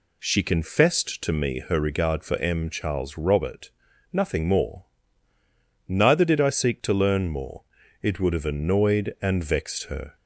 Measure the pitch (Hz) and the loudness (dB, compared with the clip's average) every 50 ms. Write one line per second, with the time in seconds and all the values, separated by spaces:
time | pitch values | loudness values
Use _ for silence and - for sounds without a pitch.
0 | _ _ _ _ - - - 104 90 - 90 82 82 - - - 151 175 - - | _ _ _ _ -6 -2 -2 -2 0 2 0 0 0 -2 2 2 2 4 2 -2
1 | - - - - - - 82 76 73 69 64 64 - - 87 78 76 78 73 - | -4 -4 -8 -6 -4 -2 -2 0 0 -2 -2 -6 -4 -2 0 0 0 0 0 0
2 | 82 80 80 78 - - 87 - 71 87 85 82 82 80 - - - 78 73 69 | 0 0 0 -2 -2 -4 -4 -2 -2 -2 -2 -2 -4 -4 -6 -6 -6 -4 -4 -4
3 | 65 67 - - 78 90 101 98 69 64 - - - - _ _ _ _ _ _ | -6 -8 -8 -4 2 2 2 2 2 -2 -8 -12 -20 -20 _ _ _ _ _ _
4 | _ _ - 185 196 - - 82 80 85 98 92 71 - - 90 - _ _ _ | _ _ -4 -4 -2 -2 -2 -2 2 4 4 2 2 0 -6 -16 -20 _ _ _
5 | _ _ _ _ _ _ _ _ _ _ _ _ _ _ _ _ _ - 95 95 | _ _ _ _ _ _ _ _ _ _ _ _ _ _ _ _ _ -4 2 4
6 | 104 123 147 160 180 160 160 147 143 139 - - - 127 113 _ - - 101 98 | 6 6 6 4 4 2 4 2 2 2 2 2 0 0 0 _ -2 -2 2 2
7 | 98 98 98 95 92 85 78 69 65 64 - - _ _ _ _ _ _ _ _ | 4 2 2 2 0 -2 -4 -6 -6 -8 -12 -16 _ _ _ _ _ _ _ _
8 | - 107 92 92 92 87 82 82 73 78 73 73 76 85 95 101 104 104 104 104 | -4 -4 -2 2 0 0 0 0 -2 -2 -2 -2 0 2 2 4 4 4 2 2
9 | 101 107 - _ - 95 95 90 82 76 80 71 - - - - - - - 69 | 0 -4 -8 _ -2 0 0 0 0 0 -2 -2 -2 -6 -10 -10 -8 -8 -8 -10
10 | - 71 _ _ _ | -10 -12 _ _ _